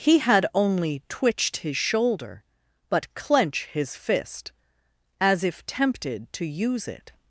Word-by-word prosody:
He 315 +2 +7
had 235 - +5
only 180 -8 +1
twitched 240 -4 +1
his 150 -4 -4
shoulder 225 - 0 0.5
but - - -1
clench 255 - +1
his 145 -5 -4
fist, - - -3 0.7
as 195 -1 +4
if 180 -4 -3
tempted 145 - -2
to - - -6
use 210 +9 -3
it. - - -12
195 Hz, 130 wpm, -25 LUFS, 155-240 Hz, 0.7 s, He